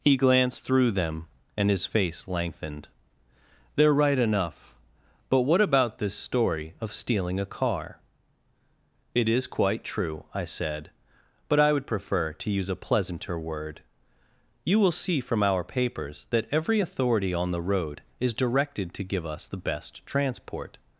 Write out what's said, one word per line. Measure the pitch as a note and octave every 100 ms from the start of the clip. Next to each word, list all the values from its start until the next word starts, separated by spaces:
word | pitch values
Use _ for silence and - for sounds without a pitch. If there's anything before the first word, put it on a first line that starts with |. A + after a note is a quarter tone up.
He | D3 C3+
glanced | C3 B2+ B2+ -
through | - C3 B2+
them, | G2 E2 D#2+ E2 _ _
and | - G2+
his | F#2+
face | - A2 F2+ - -
lengthened. | F2+ E2+ - D#2+ D2 - _ _ _ _ _ _ _ _
"They're | - D3+
right | C#3+ D3 C3+
enough. | A2+ G#2 E2+ - - _ _ _ _ _ _
But | C3
what | B2+ F3+
about | G3 C#3 A#2+ -
this | G#2
story | - - B2+ A2 D#2+ D#2 -
of | A2
stealing | - - G#2+ F2+ F#2
a |
car?" | G2 - B2+ F2+ D#2+ - _ _ _ _ _ _ _ _ _ _ _
"It | B2+ A2
is | A#2+ -
quite | - G2 A2
true," | - - E2+ D#2 -
I | G2+ F2
said, | - E2 D2+ D2+ _ _ _ _ _ _
"but | D3
I | D3
would | D3 -
prefer | A2 - F#2 D#2+
to | D#2+ G#2
use | G2 F#2
a | F2+
pleasanter | - A2+ F2+ F2 - E2+
word. | D#2+ D#2 D#2 D2+ _ _ _ _ _ _ _ _
You | - G#3
will | F#3+
see | - - D#3+
from | - A2
our | G2+ F#2+ F2
papers | B2+ B2 - D2 D2+ -
that | A#2 -
every | D3+ D#3+ A3
authority | F#3 - B2+ A2+ F#2+
on | F2 F2+
the | F2
road | F2 G2 D#2 D2 _ _
is | B2 A2
directed | B2 C3 C#3+ - F2
to | - F#2+
give | F#2 D#2+
us | D2+ -
the | G2
best | - D2+ - - -
transport. | C#3 C#3 A#2+ - D#2 C#2 - _